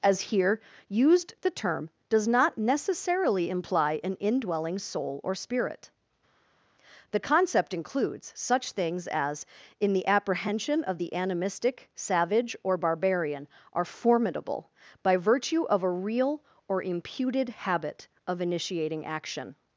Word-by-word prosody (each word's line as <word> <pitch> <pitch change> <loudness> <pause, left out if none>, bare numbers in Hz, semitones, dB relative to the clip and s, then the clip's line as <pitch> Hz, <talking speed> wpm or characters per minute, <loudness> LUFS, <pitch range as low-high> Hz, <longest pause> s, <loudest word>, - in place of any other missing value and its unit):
As 195 -1 +5
here 205 0 +2 0.3
used 310 - +5
the 370 - +2
term 170 - -3 0.2
does 220 -1 +4
not 250 +7 +5
necessarily 290 - +1
imply 170 -4 +1
an 190 +1 -2
indwelling 190 -6 -1
soul 140 -8 -5
or 190 - -2
spirit. 245 +6 -4 1.2
The 210 - 0
concept 320 - +3
includes 175 - -3
such 255 0 0
things 180 -1 -2
as 145 -1 -2 0.3
in 200 -1 +3
the 190 -1 +1
apprehension 205 - +2
of 185 -2 -3
the 175 - -5
animistic 185 +7 -2
savage 205 +6 +1
or 190 -1 +2
barbarian 165 -4 0 0.3
are 175 +1 0
formidable 235 +4 +1 0.3
by 185 -1 +5
virtue 250 - +3
of 205 -2 +2
a 185 - +2
real 250 +11 0 0.2
or 190 -1 -1
imputed 255 +9 -2
habit 175 -8 -3 0.2
of 180 0 -3
initiating 165 -3 -2
action. 155 0 -6
190 Hz, 125 wpm, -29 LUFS, 175-240 Hz, 1.2 s, As